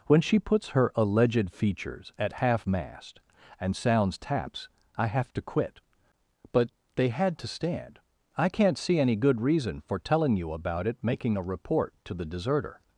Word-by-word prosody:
When 150 +2 +8
she 170 +7 +4
puts 215 +2 0
her 130 -3 +3
alleged 110 -1 +3
features 100 0 -4
at - - -2
half 120 -5 +1
mast, 95 -2 -5 0.4
and 95 +1 -2
sounds 110 -6 +2
taps, - - -5 0.3
I 115 - +1
have 125 +2 -2
to - - -4
quit." - - -3 0.7
"But 120 -1 +4 0.3
they 130 0 +3
had 185 +6 0
to 120 - -8
stand. - - -5 0.4
I 185 - +3
can't 195 -2 +3
see 175 -3 +1
any 125 -5 +4
good 120 +1 +3
reason 125 - +1
for 95 +5 -4
telling 155 - +2
you 85 -3 -5
about 85 +4 -4
it 115 - -1
making 115 -1 0
a 95 - -3
report 95 +1 -2
to - - -7
the 90 0 -6
deserter." 90 +3 -3
115 Hz, 175 wpm, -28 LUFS, 95-140 Hz, 0.7 s, When